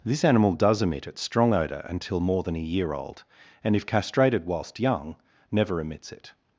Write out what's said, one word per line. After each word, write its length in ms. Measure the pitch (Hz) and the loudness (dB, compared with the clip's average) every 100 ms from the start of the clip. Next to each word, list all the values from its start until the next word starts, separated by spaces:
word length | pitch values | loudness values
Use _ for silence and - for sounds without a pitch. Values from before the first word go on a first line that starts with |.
This 200 | 110 147 | -4 2
animal 300 | 170 117 104 | 4 6 4
does 300 | 85 104 107 | 4 2 4
emit 260 | 98 71 - | 0 -2 -8
its 140 | - | -12
strong 320 | - 117 120 | -2 2 4
odour 280 | 98 78 71 | 4 0 -4
until 360 | - 87 - 90 | -8 -8 -4 -2
more 240 | 90 92 | 0 0
than 120 | 87 82 | -2 -4
a 40 | |
year 340 | 80 92 85 | -2 -2 -2
old, 300 | 71 67 - _ _ - _ | -4 -8 -14 _ _ -20 _
and 120 | 110 104 | 0 0
if 100 | - | 2
castrated 600 | 107 - - 131 110 82 | -2 0 2 2 2 -2
whilst 340 | 85 71 - | -6 -6 -4
young 360 | 131 95 76 80 _ _ _ | -2 -2 -6 -14 _ _ _
never 280 | 104 104 87 | -2 0 -2
emits 320 | 78 76 - | -4 -10 -16
it. 200 | - - _ _ | -18 -20 _ _